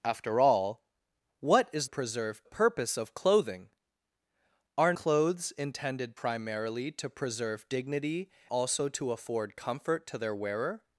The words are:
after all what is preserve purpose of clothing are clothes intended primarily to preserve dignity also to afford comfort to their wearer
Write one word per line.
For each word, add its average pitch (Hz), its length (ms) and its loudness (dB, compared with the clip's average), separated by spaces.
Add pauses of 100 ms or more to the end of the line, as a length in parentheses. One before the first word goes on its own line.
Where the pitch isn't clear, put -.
after 117 360 0
all 113 440 6 (560)
what 208 320 4
is 147 180 -4
preserve 113 600 -4
purpose 214 540 0
of 113 180 -6
clothing 131 540 2 (1080)
are 170 180 4
clothes 165 580 2
intended 131 640 -6
primarily 113 800 -4
to - 160 -10
preserve 113 600 -6
dignity 147 640 -4 (200)
also 127 400 0
to 131 220 -4
afford 113 440 -4
comfort 143 520 -4
to 135 100 -8
their 107 180 -2
wearer 110 480 -4 (140)